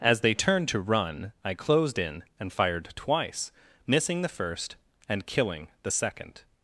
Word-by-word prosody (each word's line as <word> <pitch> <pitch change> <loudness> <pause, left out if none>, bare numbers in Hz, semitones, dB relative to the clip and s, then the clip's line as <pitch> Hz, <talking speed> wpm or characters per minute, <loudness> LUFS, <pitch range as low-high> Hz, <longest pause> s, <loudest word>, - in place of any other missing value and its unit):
As 115 -1 +6
they 115 -1 +6
turned 180 - +3
to 110 - +1
run 100 -1 -1
I 95 -2 -2
closed 150 - +3
in 85 -1 -2 0.2
and 95 - -7
fired 85 -3 +1
twice, - - -1 0.4
missing 160 +6 +3
the 175 - +1
first 85 - -5 0.3
and 100 -2 -2
killing 80 -9 -1
the - - -3
second. - - -2
110 Hz, 165 wpm, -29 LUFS, 90-145 Hz, 0.4 s, As